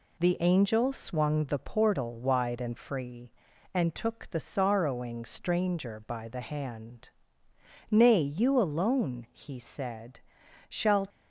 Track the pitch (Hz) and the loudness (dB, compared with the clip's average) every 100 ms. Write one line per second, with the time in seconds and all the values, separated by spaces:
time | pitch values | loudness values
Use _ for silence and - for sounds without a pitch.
0 | _ _ 175 - 175 185 196 220 262 262 | _ _ 2 4 4 4 4 2 0 -4
1 | - 156 151 151 143 143 - 220 220 165 | -4 0 2 2 0 -4 -2 0 2 2
2 | 120 117 127 127 123 120 120 120 - 135 | -2 -2 0 2 0 -2 -4 -6 -6 -6
3 | 123 120 120 _ _ _ - 185 170 - | -6 -12 -16 _ _ _ -6 0 0 0
4 | 226 - - 156 - - 196 202 160 123 | -4 -4 -6 -6 -4 0 2 2 2 -2
5 | 123 117 117 - - 175 185 175 123 107 | -4 -6 -8 -6 -2 0 0 -2 -4 -8
6 | - 117 113 123 117 147 135 113 113 120 | -6 -6 -6 -8 -6 -4 -4 -8 -12 -16
7 | - _ _ _ - _ - - - 214 | -20 _ _ _ -20 _ -20 -20 0 6
8 | 240 208 143 151 247 277 170 147 202 269 | 8 6 2 0 2 2 2 0 0 0
9 | 160 123 120 - - 127 - - 127 113 | -2 -4 -12 -16 -12 -10 -10 -8 -8 -8
10 | 117 - - _ - - _ - 214 202 | -12 -18 -20 _ -20 -20 _ 0 2 2
11 | 196 _ _ | 0 _ _